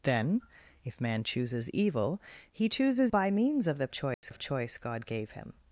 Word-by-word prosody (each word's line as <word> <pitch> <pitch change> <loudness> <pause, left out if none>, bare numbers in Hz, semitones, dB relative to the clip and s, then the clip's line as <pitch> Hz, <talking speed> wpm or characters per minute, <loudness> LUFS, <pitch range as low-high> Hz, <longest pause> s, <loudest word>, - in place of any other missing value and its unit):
Then, 135 - +2 0.4
if 125 -3 -10
Man 115 -2 0
chooses 120 +1 -2
evil, 200 -1 +1 0.3
he 220 +1 +1
chooses 265 0 +4
by 200 -4 +3
means 250 +6 +3
of 155 -3 +1
the 135 -1 -1
choice 135 -4 -3
of - - -10
choice 120 -4 -2
God 115 -1 -6
gave 110 -1 -5
him. - - -14
140 Hz, 180 wpm, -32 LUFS, -, 0.4 s, chooses